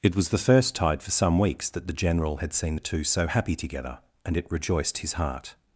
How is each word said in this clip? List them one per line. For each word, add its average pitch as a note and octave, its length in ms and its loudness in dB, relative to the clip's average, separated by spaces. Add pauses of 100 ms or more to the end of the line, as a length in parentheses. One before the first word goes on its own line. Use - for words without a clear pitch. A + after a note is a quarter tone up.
It F2+ 120 4
was F#2+ 140 2
the - 100 2
first B2+ 340 6
tide D#2 300 0
for - 80 -8
some E2+ 260 4
weeks F#2 320 0
that - 160 -8
the E2+ 80 -6
general D#2+ 440 0
had D2+ 180 -4
seen D#2 220 -2
the D#2 60 -2
two - 240 -4
so F2 220 0
happy F2+ 300 0
together B1+ 420 -8 (300)
and E2+ 100 0
it E2+ 140 -2
rejoiced E2 480 -2
his - 140 -6
heart. C#2 420 -4 (200)